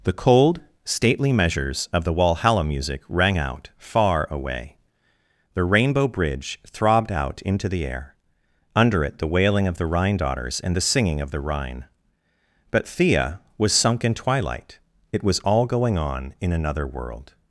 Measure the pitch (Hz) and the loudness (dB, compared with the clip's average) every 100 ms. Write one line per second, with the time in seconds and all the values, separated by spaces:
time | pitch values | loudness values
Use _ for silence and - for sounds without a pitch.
0 | - - - 123 147 175 - _ - - | -4 0 4 6 4 0 -10 _ -8 0
1 | 117 - 139 120 85 73 67 67 - 87 | 0 2 0 2 2 0 -4 -6 -4 -2
2 | 85 82 87 82 113 107 76 69 71 67 | -2 2 2 2 2 2 0 -2 -4 -8
3 | - 87 92 90 67 64 - _ - 117 | -4 0 2 2 -4 -8 -16 _ -4 0
4 | 104 80 - 73 67 62 69 _ _ _ | 2 0 -2 -6 -6 -8 -10 _ _ _
5 | _ _ _ _ _ - 90 104 131 139 | _ _ _ _ _ -2 2 4 4 2
6 | 139 95 80 67 - - - - 107 113 | 0 0 -2 -2 -8 -14 -16 -2 2 2
7 | 110 87 67 - 98 98 98 90 69 64 | 2 -4 -4 -4 -4 -2 -2 -4 -6 -8
8 | 67 _ _ _ _ _ _ 107 117 98 | -12 _ _ _ _ _ _ 2 4 4
9 | 71 - 78 87 101 101 95 85 80 85 | 0 -2 0 4 4 4 0 0 -2 0
10 | 95 98 67 65 62 - 92 90 - 139 | 0 0 -2 -4 -6 -6 -2 0 0 2
11 | 101 73 69 73 73 73 65 64 - _ | 2 0 -4 -6 -4 -4 -6 -10 -16 _
12 | _ _ _ _ _ _ _ 117 - - | _ _ _ _ _ _ _ -2 -2 0
13 | 180 82 65 80 _ - 107 - 113 117 | 2 2 0 -6 _ -2 0 2 2 2
14 | 117 110 - 135 76 60 - - _ _ | 0 -2 -2 -2 -2 -6 -12 -20 _ _
15 | _ 104 98 90 98 110 123 120 120 90 | _ -2 0 0 2 2 2 0 0 0
16 | 76 65 67 - 90 82 76 73 69 65 | -2 -4 -10 -6 -2 0 -2 -2 -6 -6
17 | 60 57 69 _ _ | -10 -12 -16 _ _